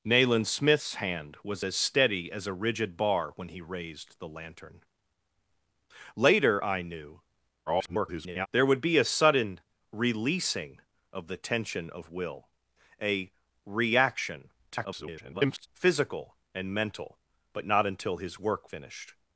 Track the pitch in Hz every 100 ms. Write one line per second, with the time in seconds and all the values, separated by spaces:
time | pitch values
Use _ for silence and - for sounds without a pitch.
0 | 107 123 127 117 107 - 143 151 - -
1 | 98 87 73 - 101 101 98 - - 139
2 | 127 95 85 104 98 92 113 113 104 87
3 | 107 95 78 - 87 92 80 90 82 76
4 | - _ 82 80 82 80 80 85 _ _
5 | _ _ _ _ _ _ _ _ _ -
6 | - - 131 208 131 101 104 95 87 82
7 | 73 78 _ _ _ _ - 87 - 95
8 | 82 87 80 90 95 120 135 135 170 160
9 | 117 - 156 139 107 90 _ _ _ 107
10 | 120 110 120 185 - 98 76 65 _ _
11 | _ 98 82 92 - 117 107 92 82 87
12 | 87 87 85 67 _ _ _ _ _ _
13 | 104 101 92 _ _ _ - 104 117 120
14 | 131 - - 76 - _ _ - 98 92
15 | 76 80 - 85 139 - - _ 185 147
16 | - 80 67 _ _ 95 95 101 107 -
17 | - _ _ _ _ 107 92 104 101 92
18 | 104 87 90 - 101 98 - 80 69 -
19 | - _ _